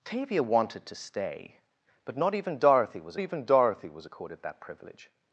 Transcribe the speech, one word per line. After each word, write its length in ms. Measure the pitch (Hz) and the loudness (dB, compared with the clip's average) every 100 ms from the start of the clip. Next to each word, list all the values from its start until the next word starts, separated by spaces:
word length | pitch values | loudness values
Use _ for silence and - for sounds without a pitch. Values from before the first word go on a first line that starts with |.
Tavia 400 | - 233 277 190 | -8 -8 -2 0
wanted 420 | 117 113 110 95 | 4 2 2 -6
to 100 | - | -14
stay, 600 | - - 104 95 73 90 _ _ _ _ _ | -16 -10 -6 -6 -8 -16 _ _ _ _ _
but 120 | - 123 | -12 -2
not 180 | 180 | -2
even 220 | 202 185 139 | -2 -6 4
Dorothy 420 | 147 131 107 95 | 6 6 4 -6
was 160 | 80 85 | -10 -8
even 240 | 185 165 | -6 -6
Dorothy 440 | 117 135 120 95 85 | 4 6 6 0 -10
was 160 | 76 | -14
accorded 400 | 76 - 82 80 | -18 -14 -14 -10
that 160 | 80 76 | -12 -12
privilege. 500 | - 82 87 - - _ _ | -18 -16 -18 -20 -20 _ _